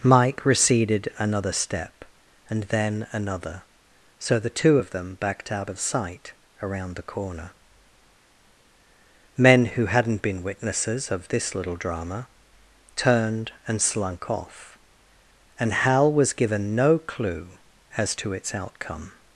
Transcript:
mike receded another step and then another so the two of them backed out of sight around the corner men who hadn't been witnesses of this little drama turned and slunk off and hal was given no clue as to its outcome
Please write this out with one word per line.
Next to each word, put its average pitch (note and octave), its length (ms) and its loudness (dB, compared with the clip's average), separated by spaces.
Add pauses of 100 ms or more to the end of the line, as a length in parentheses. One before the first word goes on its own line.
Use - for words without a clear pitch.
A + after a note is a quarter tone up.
mike B2+ 420 6
receded A2+ 720 4
another G#2 340 0
step - 540 -6 (440)
and A2 140 -2
then G#2+ 480 -2
another F#2 520 -6 (580)
so - 160 2
the A2+ 140 -2
two D#3 260 4
of B2 160 2
them F#2 300 -8
backed G2+ 320 -4
out G2+ 180 -6
of F#2+ 80 -10
sight F#2+ 540 -6 (280)
around F#2+ 360 -6
the - 60 -10
corner F2+ 500 -10 (1800)
men B2+ 300 8
who A2 200 -2
hadn't A2 360 0
been F#2+ 200 -4
witnesses A2 680 -6
of F#2+ 180 -8
this - 240 -4
little F2 220 -4
drama F2 520 -6 (680)
turned A2 560 0 (160)
and A2 120 -2
slunk F#2+ 520 -4
off - 480 -8 (800)
and A#2 120 0
hal C3 400 4
was D3 220 2
given G#2 420 0
no C#3+ 220 4
clue F2+ 520 -6 (460)
as G#2+ 200 -2
to G2+ 180 -6
its - 220 -8
outcome F#2 560 -10 (240)